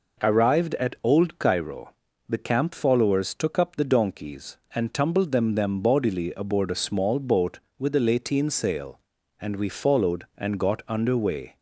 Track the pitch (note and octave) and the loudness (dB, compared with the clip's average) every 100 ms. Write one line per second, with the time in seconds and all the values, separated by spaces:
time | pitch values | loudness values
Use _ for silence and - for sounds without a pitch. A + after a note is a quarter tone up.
0 | _ _ A2 A2 A#2 D3+ E3+ - B2+ - | _ _ 2 4 4 2 0 -4 -4 -2
1 | A2+ D3+ E3+ - B2 F2+ D2+ C2+ A#1 _ | 2 4 2 2 0 2 -2 -10 -14 _
2 | _ _ - A2+ - A#2+ E3 - C#3 B2+ | _ _ -8 -8 0 0 0 -2 2 4
3 | G#2+ F#2+ F#2+ - D#3 - F3 - C#3+ B2 | 4 2 0 -4 -2 0 -2 -2 2 2
4 | G#2 - D2 C#2 - - _ B2 A2+ - | 2 -4 -10 -10 -16 -20 _ -4 -2 0
5 | D3 F3 F3+ B2+ A2+ G#2 G2+ G2 G#2+ C#3 | 0 2 2 0 2 0 0 0 2 2
6 | B2 F2+ E2+ - G2+ G2+ F#2+ F2+ - G2 | 0 -2 -4 -6 -2 -2 0 -4 -4 -2
7 | G2 C3+ C3 G2+ F2+ - _ _ C#3 C#3 | 0 -2 0 2 0 -4 _ _ -2 0
8 | A#2 A#2+ - C#3 D3 - G#2+ D#2 C#2 - | 0 0 -2 -2 -2 -2 -2 -4 -8 -16
9 | _ _ _ _ G#2+ G2 G2+ - C#3 C#3 | _ _ _ _ -8 -4 -4 -2 2 2
10 | F#2 F2 - _ G2+ G2+ F#2+ G#2+ - A2 | 2 -2 -8 _ -6 -2 -2 -2 -4 -2
11 | A#2 B2+ G2+ D2 C2 _ | 0 0 0 -4 -10 _